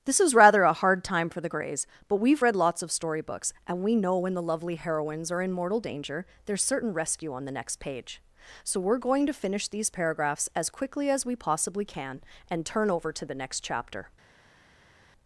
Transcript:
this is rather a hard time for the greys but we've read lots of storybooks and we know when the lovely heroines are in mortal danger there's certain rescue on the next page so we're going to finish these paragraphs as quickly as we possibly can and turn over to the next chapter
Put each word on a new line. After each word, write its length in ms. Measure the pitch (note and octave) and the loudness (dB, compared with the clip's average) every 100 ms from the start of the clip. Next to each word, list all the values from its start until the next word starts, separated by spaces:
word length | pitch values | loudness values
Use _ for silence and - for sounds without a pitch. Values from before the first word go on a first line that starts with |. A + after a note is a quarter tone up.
this 140 | - C4 | 0 4
is 140 | F4+ | 6
rather 300 | A3+ G#3 G#3 | 10 10 10
a 100 | E3+ | 4
hard 300 | D#3+ F#3 F#3+ | 4 2 2
time 260 | - F3+ E3 | 0 -2 -2
for 120 | F3 | -4
the 80 | D#3+ | -6
greys 380 | D#3 C#3+ D3 - - _ | -6 -6 -6 -8 -14 _
but 80 | G3+ | 2
we've 260 | A#3+ D4+ | 4 6
read 140 | A#3+ | 4
lots 280 | G3+ E3+ E3+ | 4 2 2
of 80 | E3+ | -6
storybooks 640 | - E3 D#3 - G2+ - - - | -4 -4 -4 -6 -8 -8 -8 -8
and 160 | F3+ | -2
we 140 | G3 A#3 | 2 2
know 200 | F#3 F#3 | 2 2
when 180 | F3+ | 0
the 80 | F3+ | -2
lovely 340 | E3+ D#3+ E3+ E3 | -2 -4 -4 -6
heroines 520 | D#3+ D#3 D3+ D#3 E3 | -2 -2 -2 -6 -4
are 100 | F3 | -4
in 80 | F#3 | -2
mortal 300 | F3+ F3 A3+ | -2 -2 -2
danger 440 | F3 C#3+ C#3+ D3 F#3+ - - | -4 -8 -8 -8 -10 -14 -6
there's 160 | G3+ | -2
certain 300 | - C4 A3+ | 0 0 -2
rescue 400 | E3 D#3 - D#3 | -2 -4 -4 -6
on 140 | B2+ C3+ | -6 -6
the 60 | |
next 280 | C3+ B2 - | -8 -8 -8
page 420 | D3 C3 - - _ _ - - | -8 -8 -10 -18 _ _ -20 -14
so 160 | - G3+ | -6 -2
we're 200 | F#3 B3 | 0 0
going 260 | A#3+ C4+ | 2 2
to 80 | C#4+ | 0
finish 340 | - F#3+ G3+ - | 0 -4 -2 -4
these 220 | G#3 A3 | -4 -6
paragraphs 640 | - E3 D#3+ D3 D3 - | -2 -2 0 -2 -2 -4
as 140 | F3 D#3+ | -4 -6
quickly 400 | - C4+ C#4+ C#4+ | -4 -6 -2 0
as 160 | C4+ | 0
we 100 | B3 | -2
possibly 500 | B3 - D#3 - F#3+ | -4 -2 -2 -2 -4
can 360 | G3+ D#3+ C3+ C3 - - - | -6 -8 -10 -10 -14 -20 -6
and 120 | E3+ | -6
turn 280 | D#3 A3 G#3+ | -2 0 0
over 200 | E3+ D#3+ | 0 -2
to 140 | D3+ | -6
the 100 | D3+ | -8
next 260 | C3+ C3 - | -8 -8 -8
chapter 500 | - B2+ - G#2 F#2 _ _ _ _ _ _ _ _ _ _ _ | -6 -6 -6 -12 -14 _ _ _ _ _ _ _ _ _ _ _